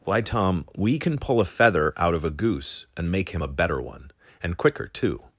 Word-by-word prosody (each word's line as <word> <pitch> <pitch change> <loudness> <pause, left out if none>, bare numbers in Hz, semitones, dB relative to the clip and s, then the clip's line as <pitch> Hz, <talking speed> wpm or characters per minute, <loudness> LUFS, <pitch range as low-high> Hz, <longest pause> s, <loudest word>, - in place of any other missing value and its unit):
"Why, 110 +4 +2
Tom, 95 - 0
we 110 +9 +1
can 155 -2 -1
pull 130 -3 +1
a 105 - +4
feather 90 -6 +4
out 85 0 +2
of 85 0 -3
a 80 - -1
goose 75 -4 -2
and 85 +1 -3
make 95 +1 -1
him 85 - -5
a 70 - -3
better 70 - 0
one; - - -15 0.3
and 85 +1 -4
quicker, - - +1
too." - - -3
95 Hz, 225 wpm, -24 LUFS, 85-115 Hz, 0.3 s, a